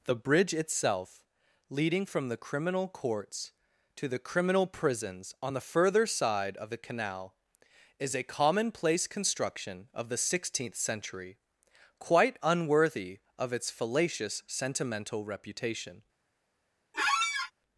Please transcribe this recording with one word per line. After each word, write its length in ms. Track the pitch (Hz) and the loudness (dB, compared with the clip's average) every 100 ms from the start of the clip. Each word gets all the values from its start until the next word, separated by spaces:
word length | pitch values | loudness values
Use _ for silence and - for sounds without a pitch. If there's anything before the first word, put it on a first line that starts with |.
The 100 | - | 0
bridge 360 | 120 131 156 180 | -2 4 4 4
itself, 760 | 160 160 - 131 95 92 - _ _ _ _ _ | 0 -2 0 0 0 -4 -16 _ _ _ _ _
leading 380 | 135 160 180 196 | 0 2 2 0
from 220 | 165 131 | -2 -2
the 80 | 117 | -4
Criminal 500 | - 143 170 185 185 | -4 -2 0 0 -2
Courts 640 | - 127 107 98 - - _ _ _ _ - | -4 -2 -2 -4 -10 -12 _ _ _ _ -8
to 100 | 143 | -4
the 100 | 127 | -4
Criminal 480 | - 180 180 190 | -2 0 4 4
Prisons 680 | 185 - 151 117 107 92 95 - | 2 2 2 2 -4 -8 -14 -6
on 100 | 131 | -4
the 100 | 131 | -4
further 460 | - 165 190 202 226 | 0 4 6 6 2
side 480 | - 120 104 98 98 | 2 2 2 0 -4
of 160 | 107 | -10
the 80 | 113 | -10
Canal, 580 | - 120 104 95 95 _ _ _ _ _ _ _ | -8 -4 -4 -6 -12 _ _ _ _ _ _ _
is 160 | 135 | -2
a 80 | 127 | -2
commonplace 840 | 123 - 147 190 233 - 160 170 - | -4 4 4 4 0 0 0 2 -2
construction 800 | 208 190 - 107 - - 90 104 | -2 -2 0 -2 -4 -10 -10 -10
of 160 | - 117 | -8 -4
the 80 | 120 | -2
sixteenth 560 | - 180 - - 117 | 0 -2 -2 -4 -6
century, 640 | - - 110 - 95 92 98 _ _ _ _ - _ | -4 -4 -4 -6 -10 -12 -16 _ _ _ _ -20 _
quite 380 | - 170 240 - | 4 6 6 2
unworthy 760 | 156 175 160 147 160 120 90 98 _ - | 2 2 4 6 4 2 -8 -12 _ -6
of 160 | 127 | -2
its 160 | 120 - | -2 -4
fallacious 720 | - 117 135 170 - 104 - - | -4 0 2 2 0 -4 -6 -8
sentimental 800 | - 135 139 135 107 104 107 | -4 -4 -2 -2 -4 -4 -6
reputation. 760 | 104 98 104 - 117 110 - 87 _ _ _ _ _ _ _ _ _ - - 1077 - 392 - _ _ | -6 -8 -8 -6 -4 -4 -8 -16 _ _ _ _ _ _ _ _ _ -2 2 2 0 -2 -6 _ _